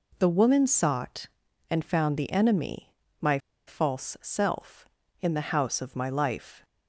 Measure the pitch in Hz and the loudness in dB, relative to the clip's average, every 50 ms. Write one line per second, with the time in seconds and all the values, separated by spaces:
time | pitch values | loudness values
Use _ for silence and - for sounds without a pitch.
0 | _ _ - _ 190 180 170 180 220 247 269 285 277 254 - - - 151 135 123 | _ _ -4 _ 0 2 4 4 4 6 6 4 4 2 2 0 0 0 0 -2
1 | 131 - _ - - - _ _ _ _ _ _ _ _ 165 165 - - - 165 | -4 -8 _ -16 -16 -16 _ _ _ _ _ _ _ _ -2 -2 -2 0 -2 0
2 | 156 151 147 147 143 - - 190 214 240 220 175 - - 55 - - _ _ _ | 0 0 0 -2 -4 -2 0 2 2 4 2 2 0 -4 -8 -10 -14 _ _ _
3 | _ _ _ _ - 151 143 139 _ _ _ _ _ - - - 165 143 131 131 | _ _ _ _ 0 0 0 0 _ _ _ _ _ -20 -4 -2 -2 -2 -2 -4
4 | - - - - - - - - 202 190 - - - - - - - _ _ _ | -8 -12 -14 -14 -14 -10 -2 -2 0 0 -2 -4 -8 -20 -20 -20 -20 _ _ _
5 | _ _ _ _ - 175 160 156 147 - 156 151 135 123 - - 131 127 - 135 | _ _ _ _ -4 -2 -2 -2 -4 -2 -2 -2 -2 -2 -4 -8 -8 -8 -6 -6
6 | 127 131 131 143 147 131 110 - - - - - _ _ _ _ _ | -6 -4 -2 -2 -2 -2 -2 -6 -10 -18 -20 -20 _ _ _ _ _